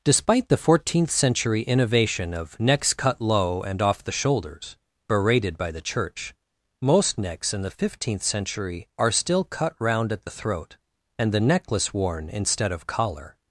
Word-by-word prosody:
Despite 220 - +4
the - - +5
fourteenth 165 0 +3
century 120 -4 +2
innovation 115 -7 +2
of 85 -1 -9
necks 140 +5 +4
cut 130 -3 -1
low 95 -5 +1
and 95 +1 -4
off 100 0 +1
the - - -7
shoulders 140 -5 -2 0.3
(berated 100 -4 +2
by 90 -2 -3
the 80 -1 -11
Church), - - -5 0.5
most 175 - +4
necks 90 -3 -3
in 105 - -5
the 95 - -5
fifteenth 120 - -4
century 95 -3 -3
are 115 - +2
still 180 - +2
cut 160 -2 -4
round 115 -1 0
at 110 - -6
the - - -10
throat, - - -6 0.4
and 110 -2 +1
the 105 +2 +2
necklace 130 - +1
worn 85 -6 -3
instead 105 +1 0
of 85 -3 -8
collar. - - -4
110 Hz, 165 wpm, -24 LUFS, 95-130 Hz, 0.5 s, the